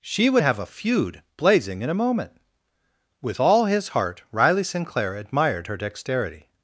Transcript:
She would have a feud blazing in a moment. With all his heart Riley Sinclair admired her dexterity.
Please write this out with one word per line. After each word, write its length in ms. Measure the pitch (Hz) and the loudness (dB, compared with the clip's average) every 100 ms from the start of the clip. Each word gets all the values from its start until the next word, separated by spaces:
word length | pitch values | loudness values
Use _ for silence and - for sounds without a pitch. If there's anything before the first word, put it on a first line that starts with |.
She 280 | - - 247 | -8 0 2
would 140 | 262 | 4
have 180 | 143 104 | 2 0
a 80 | |
feud 580 | 92 - 208 240 98 80 _ - | -6 -6 -2 0 -2 -6 _ 0
blazing 440 | 160 208 98 92 | 4 4 0 -6
in 80 | 127 | -4
a 60 | |
moment. 380 | 185 240 233 107 _ _ _ _ _ _ _ _ _ | -2 -2 -2 -6 _ _ _ _ _ _ _ _ _
With 180 | 123 98 | -6 0
all 240 | 143 220 | 4 4
his 240 | 220 104 - | 4 0 0
heart 340 | 123 90 87 _ | -2 -2 -6 _
Riley 320 | 107 135 190 | 2 4 4
Sinclair 540 | 180 175 170 - 101 101 | -2 -6 -4 -2 -2 -6
admired 520 | 104 139 156 92 87 | -4 0 0 0 -6
her 100 | 101 | -6
dexterity. 760 | 104 - - 131 98 78 _ _ | -6 -8 -4 -4 -4 -8 _ _